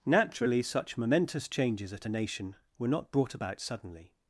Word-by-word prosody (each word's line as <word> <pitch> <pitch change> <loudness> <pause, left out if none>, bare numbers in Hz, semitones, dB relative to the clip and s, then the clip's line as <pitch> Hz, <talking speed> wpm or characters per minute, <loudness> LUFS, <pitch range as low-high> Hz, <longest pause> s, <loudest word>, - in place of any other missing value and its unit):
Naturally 120 0 +5
such 120 - -2
momentous 150 +4 +2
changes 110 -8 -1
at 100 +2 -9
a - - -4
nation 105 -3 -3 0.2
were 120 - -1
not 155 +5 0
brought 135 -3 +2
about - - -6
suddenly. 85 0 -8
120 Hz, 165 wpm, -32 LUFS, 100-130 Hz, 0.2 s, Naturally